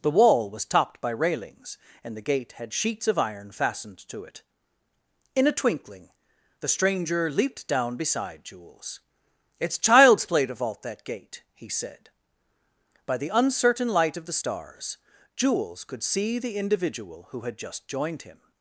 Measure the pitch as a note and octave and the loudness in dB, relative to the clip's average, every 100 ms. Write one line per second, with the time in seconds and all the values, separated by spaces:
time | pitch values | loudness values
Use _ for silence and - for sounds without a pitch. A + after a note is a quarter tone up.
0 | D#3 D#3 A#3 C3+ G#2 G#2+ - F3 C3+ - | 2 6 6 6 0 -8 0 2 0 -4
1 | A#2+ A2+ E3 C#3+ F2+ - - - - - | -6 -2 -2 -2 -8 -16 -18 -18 -20 -16
2 | B2+ A2 G#2+ C#3 A#2+ - A#2 - A3 A3 | -12 -8 -2 -2 -2 -12 -8 -4 -4 0
3 | - E3+ A2+ G#2 G2+ - C3 G#2 G#2+ F#2+ | 0 2 0 -4 -14 -2 -2 -2 -14 -16
4 | - A2+ F2 - _ _ _ _ _ _ | -12 -12 -12 -18 _ _ _ _ _ _
5 | _ _ _ - C#4 C#4+ B3 D#3+ - F#2+ | _ _ _ 2 2 2 0 -2 -8 -18
6 | E2 _ _ _ _ _ D3+ - F#3+ F#3+ | -20 _ _ _ _ _ -4 0 0 0
7 | E3 E3+ E3 D3 C4+ - - C#3 A#2+ B2 | -2 -2 0 0 0 -4 -2 -2 -2 -4
8 | D#3 B2 G2 D#2+ - F#2+ E2 C#2 - - | -4 -4 -6 -10 -18 -18 -20 -16 -14 -14
9 | _ _ _ _ _ _ E3+ - A3+ A#3+ | _ _ _ _ _ _ -6 0 8 10
10 | C4+ G#3+ - E3 B2+ A2+ A#2+ G2+ A#2+ G#2+ | 10 8 4 0 0 -2 -4 -4 -10 -10
11 | - A2 F2 - _ _ G#2+ - G#2+ - | -10 -10 _ -20 _ _ -8 -8 -8 -12
12 | _ _ _ _ _ _ _ _ _ _ | _ _ _ _ _ _ _ _ _ _
13 | - B2+ D3 G#3+ C4+ B3+ A#3+ A#3+ B3 F#3 | -4 -2 2 2 2 4 2 2 2 4
14 | E3 E3+ E3 - B2+ F#2+ D2+ - - - | 2 0 -8 -4 -4 -6 -8 -14 -14 -14
15 | _ _ _ - C4+ G3 F#2+ F2 - A#2+ | _ _ _ 0 2 2 -2 -8 -12 -8
16 | - G3 G#3+ A#3+ B3 G3+ G3+ G3+ F3 A#2 | -4 -2 -2 -2 -4 -4 0 0 0 -4
17 | F#2+ E2 F2 B2+ A#2 G#2+ F#2+ - - C3 | -12 -14 -10 -8 -8 -8 -12 -12 -8 -4
18 | D#3 D#3+ G2 D#2+ _ _ | -4 -6 -14 -20 _ _